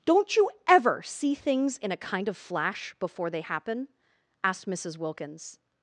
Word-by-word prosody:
"Don't 395 +5 +5
you 420 -2 +6 0.2
ever 365 +1 +7
see 285 -1 -2
things 275 -2 0
in 205 -2 -5
a 175 - -2
kind 195 0 -4
of 215 - -2
flash 180 +3 -4
before 180 -2 -4
they 165 -2 -5
happen?" 225 - -5 0.6
asked 190 0 +1
Missus 175 -4 -6
Wilkins. 155 -1 -9
190 Hz, 165 wpm, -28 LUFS, 170-275 Hz, 0.6 s, ever